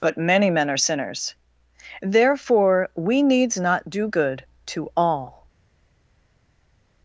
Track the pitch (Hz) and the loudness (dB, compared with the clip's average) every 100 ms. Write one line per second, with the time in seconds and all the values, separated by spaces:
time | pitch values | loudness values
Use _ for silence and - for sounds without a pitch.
0 | 165 151 165 190 202 165 143 135 - 151 | -2 -2 0 2 2 2 0 -2 -2 -4
1 | 110 - - - _ _ _ _ - - | -6 -8 -12 -12 _ _ _ _ -20 -10
2 | 196 220 247 285 - 226 196 185 185 - | 0 2 2 0 2 4 4 2 0 -4
3 | 170 262 285 254 254 190 175 180 - 190 | -2 2 4 2 2 0 -2 -2 -4 -6
4 | 220 180 139 131 - _ - 165 151 - | -2 -2 -2 -4 -14 _ -12 -10 -4 0
5 | 170 147 127 - _ _ _ _ _ _ | 0 0 -6 -18 _ _ _ _ _ _
6 | _ _ _ _ _ _ _ _ _ _ | _ _ _ _ _ _ _ _ _ _